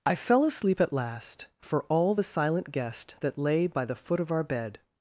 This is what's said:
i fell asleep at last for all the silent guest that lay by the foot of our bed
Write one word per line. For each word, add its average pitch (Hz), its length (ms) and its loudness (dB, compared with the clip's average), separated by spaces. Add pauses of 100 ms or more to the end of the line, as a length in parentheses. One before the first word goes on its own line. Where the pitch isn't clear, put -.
i 190 120 4
fell 254 300 4
asleep 202 360 2
at 156 100 2
last 117 540 -6 (140)
for - 240 -2
all 175 320 2
the 202 100 2
silent 160 480 0
guest 120 500 -6
that 143 180 -4
lay 156 280 2
by 135 200 -2
the 120 80 -4
foot 170 260 -2
of 160 100 -4
our 160 120 0
bed 117 360 -6 (220)